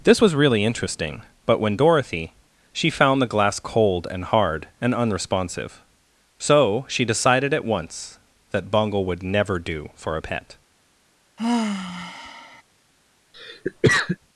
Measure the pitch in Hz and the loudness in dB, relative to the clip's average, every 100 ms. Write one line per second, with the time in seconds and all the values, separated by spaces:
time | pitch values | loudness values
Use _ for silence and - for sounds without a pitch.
0 | - 240 220 147 147 110 107 117 90 - | 6 6 6 4 4 4 2 -2 -6 -6
1 | 78 69 - _ - 117 107 101 156 160 | -8 -8 -18 _ 0 2 2 2 4 4
2 | - 85 80 _ _ _ _ - 160 - | 0 -8 -10 _ _ _ _ -4 -4 2
3 | 139 135 120 107 101 - - 117 107 90 | 4 4 2 2 2 0 -2 2 2 2
4 | - 92 87 110 92 78 - _ 120 120 | -4 -10 0 2 2 -2 -10 _ -2 0
5 | 120 95 - 95 90 - - - _ _ | -2 -2 -2 -4 -4 -8 -12 -14 _ _
6 | _ _ _ _ - 147 117 110 135 - | _ _ _ _ 2 4 4 0 -4 -4
7 | 117 110 - 127 139 151 113 101 80 - | -2 0 2 2 0 -2 -2 -4 -4 -14
8 | - - _ _ _ 101 98 107 107 101 | -16 -20 _ _ _ -6 0 0 0 -2
9 | 92 87 92 104 101 90 85 78 73 - | -2 -4 -2 0 0 -2 -6 -8 -10 -10
10 | - 78 - 78 - - _ _ _ _ | -8 -6 -6 -10 -10 -20 _ _ _ _
11 | _ _ _ - 226 240 220 196 185 180 | _ _ _ -6 -2 0 -2 -6 -10 -12
12 | 175 - - - - - _ _ _ _ | -14 -16 -18 -20 -20 -20 _ _ _ _
13 | _ _ _ - - - - - 1047 1017 | _ _ _ -20 -20 -10 -10 2 2 2
14 | - 175 _ | -2 -8 _